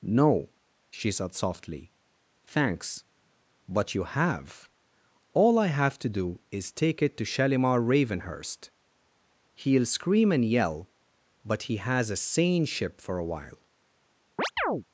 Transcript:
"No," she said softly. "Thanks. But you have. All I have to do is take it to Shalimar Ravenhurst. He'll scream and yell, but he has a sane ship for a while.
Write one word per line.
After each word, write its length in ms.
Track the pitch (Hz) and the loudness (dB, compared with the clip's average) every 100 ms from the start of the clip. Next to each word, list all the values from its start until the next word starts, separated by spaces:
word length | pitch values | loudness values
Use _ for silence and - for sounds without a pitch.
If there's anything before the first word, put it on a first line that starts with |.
"No," 460 | - 113 147 98 69 _ _ _ _ | 0 4 4 2 -2 _ _ _ _
she 220 | - 110 | -6 -4
said 240 | - 92 | -2 -6
softly. 560 | - 95 90 - 73 - _ _ _ _ _ | -4 -4 -4 -10 -12 -14 _ _ _ _ _
"Thanks. 600 | _ 151 135 85 - - _ _ _ _ _ _ - | _ 0 0 -2 -8 -14 _ _ _ _ _ _ -2
But 240 | 95 98 | -2 0
you 120 | 98 | -4
have. 640 | 87 131 170 90 69 - - _ _ _ _ _ _ | -2 0 0 -2 -8 -20 -20 _ _ _ _ _ _
All 260 | 156 220 233 | 4 4 4
I 80 | 196 | 2
have 320 | 143 139 - | 2 0 0
to 100 | 120 | -4
do 300 | 98 90 87 _ | -2 -2 -6 _
is 220 | 101 - | -8 -8
take 320 | - 160 156 | 0 0 2
it 140 | 147 - | -2 0
to 80 | |
Shalimar 540 | 110 - 135 135 127 123 | -4 0 2 4 4 2
Ravenhurst. 920 | 117 143 127 90 87 78 - - - _ _ _ _ _ _ _ _ | 4 4 2 -2 -6 -10 -12 -14 -18 _ _ _ _ _ _ _ _
He'll 320 | - 139 131 | -6 2 4
scream 460 | 120 - 170 214 220 | 2 -2 2 4 4
and 120 | 151 | 4
yell, 460 | 113 120 90 78 - _ _ _ _ _ | 2 2 0 -2 -12 _ _ _ _ _
but 180 | 107 110 | -6 -4
he 140 | - 107 | -2 -4
has 320 | 104 127 110 | -2 -2 -2
a 80 | 95 | -4
sane 480 | - - 175 175 | -2 0 2 2
ship 340 | 147 - 92 - | 0 -2 -6 -6
for 200 | - 92 | -6 -4
a 60 | |
while. 340 | 82 80 71 - _ _ _ _ _ _ _ - - - 370 180 - | -4 -6 -10 -20 _ _ _ _ _ _ _ -6 -6 -4 -4 -4 -6